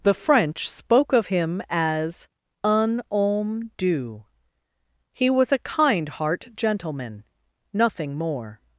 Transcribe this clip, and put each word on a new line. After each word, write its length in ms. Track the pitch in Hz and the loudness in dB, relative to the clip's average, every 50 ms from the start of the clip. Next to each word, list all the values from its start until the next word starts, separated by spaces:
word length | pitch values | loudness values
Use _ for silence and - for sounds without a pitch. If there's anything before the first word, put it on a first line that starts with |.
| - | 2
The 100 | 202 196 | 2 0
French 520 | - - - 294 247 175 151 156 - - | 0 2 4 4 4 4 0 -4 -6 -8
spoke 460 | - - - - _ 226 262 285 - - | -8 -8 -12 0 _ 4 4 4 4 2
of 140 | 233 208 | 0 2
him 360 | - 196 180 165 160 175 190 - _ | 2 0 0 0 0 -2 -6 -6 _
as 580 | - 170 165 160 156 156 156 160 165 - - _ _ _ _ _ _ _ - | -2 0 0 0 0 0 -2 -4 -6 -10 -18 _ _ _ _ _ _ _ 0
un 380 | 214 214 220 220 226 226 240 - _ | 2 2 2 2 0 -2 -4 -4 _
homme 600 | 208 202 202 202 208 208 208 214 220 226 226 226 _ | 0 0 2 2 0 0 -2 -4 -4 -6 -8 -10 _
doux. 480 | - 185 185 170 143 127 117 110 104 107 _ _ _ _ _ _ _ _ _ _ _ _ _ _ _ _ _ | -2 0 0 0 0 -2 -6 -10 -12 -16 _ _ _ _ _ _ _ _ _ _ _ _ _ _ _ _ _
He 180 | _ - 254 254 | _ 0 2 2
was 220 | 262 262 254 - | 4 4 4 2
a 60 | 277 | 2
kind 500 | 247 _ - - - 302 285 220 175 156 | -2 _ -6 0 2 4 4 4 2 -2
heart 400 | 147 - - 156 151 170 175 - 247 226 | -4 -6 -4 -2 -2 -2 -2 -6 -18 -6
gentleman, 680 | - 226 220 214 196 - 165 147 139 127 113 107 104 - _ _ _ _ _ _ _ _ _ - | -2 0 0 0 -2 -4 -6 -6 -6 -8 -8 -10 -14 -18 _ _ _ _ _ _ _ _ _ 0
nothing 420 | 202 233 220 - - 156 143 139 | 0 0 0 0 -4 -6 -6 -4
more. 460 | 151 165 165 147 127 117 107 107 _ _ _ _ | -4 -4 -4 -4 -4 -6 -10 -14 _ _ _ _